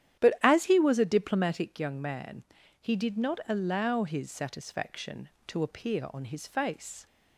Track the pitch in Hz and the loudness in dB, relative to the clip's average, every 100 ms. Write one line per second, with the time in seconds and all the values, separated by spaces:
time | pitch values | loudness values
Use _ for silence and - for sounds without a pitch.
0 | _ _ 233 - 247 320 - 370 302 233 | _ _ 4 6 6 6 6 6 6 4
1 | 202 208 196 196 175 165 - - 151 139 | 4 2 2 0 0 -2 -6 -4 -6 -4
2 | 143 135 - - - _ _ _ - 220 | -6 -6 -10 -14 -18 _ _ _ -2 0
3 | 233 208 254 339 - 208 180 185 226 240 | 0 -2 -2 -4 -4 -2 0 0 0 0
4 | 180 156 131 - 139 - - - - - | -2 -4 -6 -8 -8 -8 -8 -6 -6 -10
5 | - - 135 _ - 170 151 - 233 202 | -12 -12 -14 _ -10 -4 -4 -6 -6 -6
6 | 139 135 127 147 - 262 269 156 - - | -6 -10 -10 -12 -6 -4 -4 -6 -14 -16
7 | - _ _ | -20 _ _